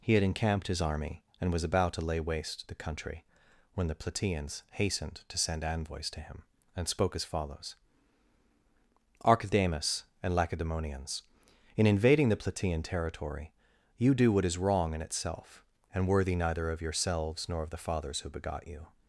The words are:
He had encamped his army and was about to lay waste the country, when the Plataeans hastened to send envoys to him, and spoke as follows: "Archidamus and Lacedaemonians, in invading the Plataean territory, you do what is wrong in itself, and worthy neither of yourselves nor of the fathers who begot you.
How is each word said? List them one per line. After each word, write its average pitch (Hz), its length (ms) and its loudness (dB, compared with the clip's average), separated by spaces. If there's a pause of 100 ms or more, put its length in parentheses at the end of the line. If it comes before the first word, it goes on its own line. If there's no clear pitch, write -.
He 113 140 2
had 101 80 6
encamped 98 440 2
his 87 140 -2
army 78 420 -2 (160)
and 90 140 2
was 85 100 0
about 87 300 2
to - 80 -4
lay 82 180 0
waste 80 480 -4
the - 60 -12
country, - 500 -8 (500)
when 90 140 0
the 78 60 -2
Plataeans 82 680 -4 (100)
hastened - 560 -4
to - 100 -8
send 80 240 -2
envoys 78 480 -4
to - 100 -10
him, - 220 -14 (320)
and 87 140 -4
spoke - 260 0
as - 120 -6
follows: 73 500 -6 (1500)
"Archidamus 95 800 2 (180)
and 90 120 0
Lacedaemonians, 80 880 -2 (540)
in 110 100 6
invading 120 440 6
the 104 80 4
Plataean 87 440 -2
territory, 80 680 -6 (460)
you 131 160 4
do 120 180 6
what 95 140 6
is 87 120 0
wrong 90 360 2
in 78 80 -4
itself, - 600 -8 (320)
and 92 140 2
worthy 95 280 4
neither 82 340 0
of 82 120 -4
yourselves 80 680 -2
nor 85 140 -2
of 78 80 -6
the - 140 -10
fathers 76 360 -4
who 73 100 -10
begot 71 360 -8
you. 76 220 -14 (200)